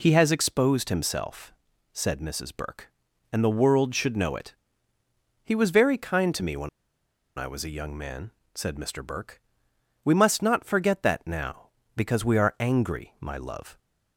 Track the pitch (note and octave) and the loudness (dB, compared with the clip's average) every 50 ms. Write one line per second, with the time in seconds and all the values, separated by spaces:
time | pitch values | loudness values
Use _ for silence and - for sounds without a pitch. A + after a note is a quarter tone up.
0 | - E3+ D#3 E3 E3 D3 D#3+ C#3+ - - _ - B2+ C3+ C#3 B2 - - G2 E2+ | 4 6 6 6 6 4 4 0 0 -2 _ 2 2 2 2 0 0 -2 -2 -2
1 | D2+ - - - G1+ - - - - - _ _ _ _ _ _ _ _ _ - | -2 -2 -4 -4 -6 -8 -12 -16 -20 -20 _ _ _ _ _ _ _ _ _ -4
2 | - G#2 D2 C2+ D2+ D#2 C#2+ - B1+ B1 - - - - - - - _ _ _ | -2 -2 -2 -2 -6 -8 -6 -8 -10 -10 -10 -8 -8 -8 -8 -10 -20 _ _ _
3 | _ _ _ _ _ _ - A2 A2+ A2 G#2+ A2 B2+ C3+ C#3 C3+ C#3 B2+ B2 - | _ _ _ _ _ _ -2 2 2 2 4 4 4 4 6 4 2 0 -2 -2
4 | - C3+ A#2 G#2 F#2 D#2 C2 G1+ - - _ _ _ _ _ _ _ _ _ _ | -2 -2 0 0 0 0 -2 -6 -10 -12 _ _ _ _ _ _ _ _ _ _
5 | _ _ _ _ _ _ _ _ _ - A3 A3 A3+ F#3 E3 G#3 A#3+ C#4 C#4 A3+ | _ _ _ _ _ _ _ _ _ -4 0 2 2 4 6 6 6 6 2 -2
6 | - - F#3+ F#3 F#3 F3+ - - F#2+ E2 D2 C#2 D2 D#2 _ _ _ _ _ _ | -4 -2 0 2 2 2 0 -2 -4 -4 -4 -4 -8 -10 _ _ _ _ _ _
7 | _ _ _ _ _ _ _ C3+ C2 C2 C#2 C2+ D2 D#2+ D2+ D2+ D2 D2+ D2 D2 | _ _ _ _ _ _ _ -10 -10 -10 -8 -10 -10 -8 -8 -8 -8 -8 -8 -10
8 | D2 C#2 C2 C2 F2+ A2+ _ _ _ _ _ - - E2+ D2 C#2+ - - - C#2 | -10 -10 -10 -10 -12 -12 _ _ _ _ _ -8 -6 -6 -6 -6 -10 -10 -10 -10
9 | C2+ C#2 C#2+ E2+ - - - _ _ _ _ _ _ _ _ _ _ _ _ _ | -10 -8 -10 -10 -10 -12 -20 _ _ _ _ _ _ _ _ _ _ _ _ _
10 | _ C#3+ D#3+ F#3 G#3 G#3 - - G3+ A3 A#3 - - - G3+ G3 F3 G3+ G3 _ | _ 2 4 6 4 4 4 0 0 0 0 0 -2 -2 -2 0 2 0 0 _
11 | - G2+ E2+ - _ E3 E3+ D#3+ - B1+ - - - _ _ _ _ _ _ - | 0 0 0 0 _ -6 -4 -4 -4 -6 -8 -12 -20 _ _ _ _ _ _ -4
12 | A2 - B2 A2 G#2+ A#2+ A2+ G#2+ G#2 G#2 - _ A#2 B2 C3 B2+ A2+ F2+ D#2 A#1+ | -2 0 0 0 2 2 4 4 4 2 2 _ -2 2 2 2 2 0 -4 -8
13 | B1+ - _ _ C#2+ C#2+ C#2+ C2+ B1+ C2 - G1+ - - - _ _ _ _ _ | -8 -16 _ _ -10 -10 -8 -8 -8 -10 -10 -12 -14 -16 -20 _ _ _ _ _
14 | _ _ _ | _ _ _